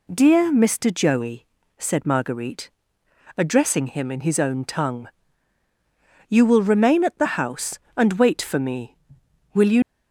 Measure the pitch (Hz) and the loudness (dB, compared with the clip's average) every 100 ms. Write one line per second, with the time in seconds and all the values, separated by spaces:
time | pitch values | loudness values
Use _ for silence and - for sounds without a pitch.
0 | - 185 277 330 339 269 220 - 233 180 | -12 2 4 4 2 2 2 0 -4 0
1 | 165 131 117 117 _ _ _ _ - 160 | 0 0 -4 -12 _ _ _ _ -6 -4
2 | 156 135 127 117 120 - - _ _ _ | 0 -2 -2 -8 -8 -12 -18 _ _ _
3 | _ _ - - 165 254 294 165 135 147 | _ _ -14 -4 0 0 0 -4 -4 -8
4 | 127 131 151 160 139 131 127 - 143 120 | -8 -6 -4 -2 -2 -4 -6 -6 -6 -6
5 | 120 _ _ _ _ _ _ _ _ _ | -14 _ _ _ _ _ _ _ _ _
6 | _ _ _ 214 233 233 202 208 226 330 | _ _ _ 2 4 4 4 2 4 2
7 | 349 _ 294 - 127 127 - - _ - | 0 _ -4 -2 -6 -6 -10 -12 _ 0
8 | 214 185 247 160 - 147 131 127 117 _ | 0 4 2 2 -4 -4 -4 -6 -10 _
9 | _ - _ _ _ 196 208 233 - _ | _ -20 _ _ _ 0 4 2 0 _
10 | _ | _